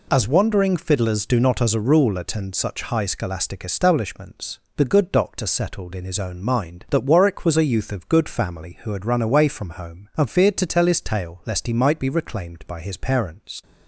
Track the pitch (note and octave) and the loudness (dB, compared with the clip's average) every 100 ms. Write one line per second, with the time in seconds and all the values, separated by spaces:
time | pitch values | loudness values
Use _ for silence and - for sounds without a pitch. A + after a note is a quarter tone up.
0 | - C#3 G#2+ D#3 A3 G#3 G3 F#3 - C#3 | 2 0 4 2 4 2 2 0 2 2
1 | A2+ G#2+ - A#2+ B2+ B2 A#2 A2 A2 D#3 | 4 0 2 2 4 2 0 0 4 4
2 | B2+ F#2 F2 G#2+ G2 - A2 - - A#2 | 4 0 -4 -6 -6 -4 -6 -6 -4 -2
3 | G2+ - G2 F#2 - F#2+ F#2 - F3+ D#3 | -2 -4 -6 -4 -6 -8 -8 2 2 4
4 | G2+ - F2+ - - - _ - C#3 G3 | -2 -8 -16 -14 -14 -14 _ -2 4 4
5 | F3+ B2+ - - G2+ - - - F2+ F#2 | 4 0 0 -6 -6 -4 -6 -8 -8 -8
6 | F#2 F#2 F#2 F2+ G2+ B2+ E2+ F2+ - C3+ | -6 -4 -6 -4 -2 -2 -2 -12 -2 -2
7 | C3 E3 G3 - E3+ D3 D3+ A2+ - G2 | 4 4 4 2 0 2 2 0 -2 -10
8 | - D#3+ D#3+ - F#2+ E2+ E2+ - A2+ G2+ | 2 2 2 -4 -4 -4 -14 -12 -8 -6
9 | G2 A#2+ A2+ C#3 D3+ - F#2 E2+ E2+ E2+ | -2 0 2 2 2 -2 -10 -8 -12 -12
10 | G2+ - C#3+ - G3 G3+ F3 F3 F3 E3+ | -10 -2 0 4 2 2 0 2 2 0
11 | - G#2+ E2+ E2+ - G#2+ - A#2 C3+ D#3+ | -2 -2 -4 -10 -6 -4 -2 2 2 2
12 | C3 D#3 - G#2+ E2+ E2+ - E2 F#2 F#2 | -2 -2 -4 -8 -8 -12 -10 -8 -8 -4
13 | - C3 F#2 E2+ - - _ _ | 0 0 0 -8 -16 -18 _ _